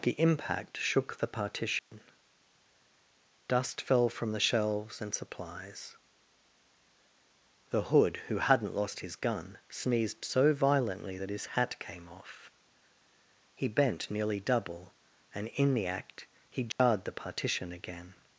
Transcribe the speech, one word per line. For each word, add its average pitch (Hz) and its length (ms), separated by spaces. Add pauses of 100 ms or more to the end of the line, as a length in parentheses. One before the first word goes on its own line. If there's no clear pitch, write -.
The - 160
impact 147 600
shook - 400
the - 80
partition. - 720 (1500)
Dust 123 320
fell 123 300
from 113 220
the 107 80
shelves 107 600
and 104 140
supplies. 95 840 (1700)
The 110 140
hood 120 440
who 107 120
hadn't 107 360
lost 104 260
his 90 140
gun 98 440 (100)
sneezed 117 560
so 143 280
violently 110 680
that 95 120
his 104 180
hat - 320
came 87 280
off. - 420 (1040)
He 135 140
bent 110 420
nearly 107 300
double, 98 540 (420)
and 107 200
in 139 180
the 101 140
act - 400 (220)
he 127 140
jarred 113 400
the - 80
partition - 640
again. 87 400 (240)